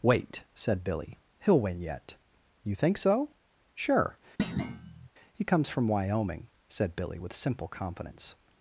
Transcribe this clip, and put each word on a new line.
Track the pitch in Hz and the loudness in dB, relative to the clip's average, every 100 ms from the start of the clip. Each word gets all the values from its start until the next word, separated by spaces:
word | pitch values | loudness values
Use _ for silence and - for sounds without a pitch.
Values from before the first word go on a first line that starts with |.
"Wait," | 120 117 - - - | 6 4 2 -12 -8
said | - - 95 | -2 0 0
Billy. | 90 78 - - _ _ | 0 -4 -6 -14 _ _
"He'll | - 165 | 4 4
win | 104 87 | 4 -2
yet." | 85 69 - - _ _ _ _ | -6 -8 -10 -20 _ _ _ _
"You | 104 | -6
think | 101 156 202 | 0 2 4
so?" | 190 220 294 _ _ _ _ | 2 2 0 _ _ _ _
"Sure. | - - 262 - - - - - - - - - - - - - | -6 2 2 2 -4 -16 -4 -2 -2 -6 -10 -16 -18 -20 -20 -20
He | - | -6
comes | 202 175 143 | 2 2 2
from | - 113 | 0 2
Wyoming," | 104 95 107 98 85 - _ _ | 2 2 0 -2 -6 -12 _ _
said | - 98 | -2 -2
Billy | 82 85 85 | -2 -6 -6
with | 90 | -6
simple | - 139 120 82 | -4 -2 -2 -6
confidence. | - 95 90 - - - - _ _ | -6 -8 -6 -12 -10 -14 -14 _ _